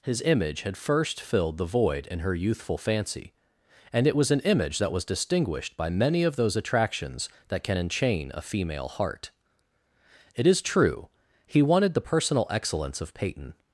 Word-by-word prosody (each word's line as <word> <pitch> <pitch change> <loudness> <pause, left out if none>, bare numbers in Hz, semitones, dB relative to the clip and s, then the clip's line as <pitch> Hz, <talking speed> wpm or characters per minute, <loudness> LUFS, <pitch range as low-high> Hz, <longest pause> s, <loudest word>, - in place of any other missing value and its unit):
His 125 -3 -2
image 115 - +2
had 100 -1 -6
first 150 +5 0
filled 80 -1 -1
the 95 - -2
void 85 -7 0
in 90 -1 -7
her 95 +3 -2
youthful 110 +6 -2
fancy, 110 -2 -3 0.6
and 120 +4 +4
it 150 - +3
was 145 -1 +4
an 145 -1 +4
image 205 +7 +2
that - - 0
was - - -2
distinguished 180 -4 -1
by 80 0 -3
many 145 - +2
of 165 -4 +1
those 115 -3 +1
attractions 105 - -1 0.2
that - - -4
can 95 - -1
enchain 90 - -1
a - - -8
female 80 -10 -4
heart. - - -5 1.0
It - - -1
is 185 0 +7
true, - - +2 0.4
he 150 - +5
wanted 180 +5 +5
the - - +1
personal 160 -2 +1
excellence 70 -3 -3
of - - -9
Peyton - - -7
110 Hz, 175 wpm, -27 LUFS, -, 1.0 s, is